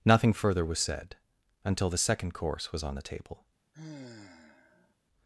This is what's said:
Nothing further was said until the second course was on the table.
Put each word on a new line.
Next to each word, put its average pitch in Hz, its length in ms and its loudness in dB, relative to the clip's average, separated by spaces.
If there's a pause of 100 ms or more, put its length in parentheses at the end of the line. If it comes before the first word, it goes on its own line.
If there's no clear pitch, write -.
Nothing 110 300 8
further 90 320 2
was 80 140 -4
said - 360 -4 (480)
until 95 280 0
the 87 60 -2
second - 360 0
course 73 380 -4
was 78 100 -4
on 71 140 -6
the 67 80 -8
table. - 420 -12 (1800)